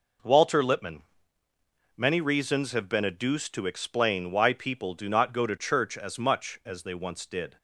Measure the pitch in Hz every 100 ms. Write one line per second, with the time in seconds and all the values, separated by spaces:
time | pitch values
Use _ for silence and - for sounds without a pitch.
0 | _ _ 110 139 160 156 127 139 87 78
1 | _ _ _ _ _ _ _ _ _ -
2 | 127 170 143 143 135 139 135 120 95 110
3 | 101 87 123 151 - - 92 - - 120
4 | 113 95 90 95 117 123 131 127 95 87
5 | 101 107 123 123 117 98 - 139 110 -
6 | 101 - 123 123 - - - 92 95 90
7 | 90 85 - 90 80 _